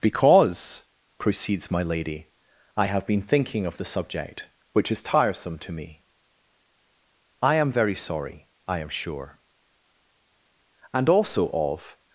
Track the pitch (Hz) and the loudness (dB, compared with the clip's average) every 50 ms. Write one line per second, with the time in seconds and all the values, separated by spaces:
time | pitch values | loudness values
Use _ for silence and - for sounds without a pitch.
0 | - 110 - - 135 139 170 196 156 95 87 - - - - - - _ _ _ | 2 0 2 4 6 8 8 8 6 4 0 -2 -4 -4 -6 -8 -10 _ _ _
1 | _ _ _ _ - 107 101 - - - 101 90 - - 87 87 90 82 82 82 | _ _ _ _ 0 2 2 2 2 0 0 -2 -2 -2 -2 -2 0 -2 -2 -4
2 | 80 80 78 76 - _ _ _ _ _ _ _ _ _ _ 107 98 98 101 98 | -4 -6 -8 -10 -12 _ _ _ _ _ _ _ _ _ _ -2 -2 0 0 -2
3 | - - 104 101 98 - 143 147 131 - - 110 95 87 - - 90 - - 98 | 0 0 -2 -2 2 2 2 2 2 0 -4 -4 -4 -4 -6 -4 -4 -2 -2 -2
4 | 85 - - 82 73 69 - - - _ _ _ _ _ _ 110 - - 113 - | -4 -4 -8 -8 -8 -8 -12 -14 -16 _ _ _ _ _ _ 0 2 2 -2 -2
5 | - - - 156 127 107 92 - - 90 82 80 - - 85 80 78 82 80 _ | -2 2 2 2 2 2 0 -4 -6 -8 -8 -8 -10 -10 -8 -10 -10 -12 -16 _
6 | _ _ _ _ _ _ _ _ _ _ _ _ _ _ _ _ _ _ _ _ | _ _ _ _ _ _ _ _ _ _ _ _ _ _ _ _ _ _ _ _
7 | _ _ _ _ _ _ _ _ - 135 156 160 151 139 117 123 113 104 95 - | _ _ _ _ _ _ _ _ 0 2 2 2 0 0 2 2 2 2 2 -2
8 | - - 85 78 71 65 - 76 _ _ _ _ _ - 92 85 78 73 - - | -2 -2 -4 -6 -6 -8 -12 -16 _ _ _ _ _ -6 -6 -6 -6 -8 -8 -8
9 | - 87 78 69 67 - - _ _ _ _ _ _ _ _ _ _ _ _ _ | -8 -8 -8 -10 -12 -14 -18 _ _ _ _ _ _ _ _ _ _ _ _ _
10 | _ _ _ _ _ _ _ _ _ _ _ _ _ _ _ _ - - - 127 | _ _ _ _ _ _ _ _ _ _ _ _ _ _ _ _ -20 -6 -4 0
11 | 131 151 175 202 208 - - 110 87 - - 80 76 71 73 85 - - - _ | 2 4 4 4 2 0 0 0 0 0 0 -2 -2 -2 -4 -6 -10 -20 -20 _
12 | _ _ | _ _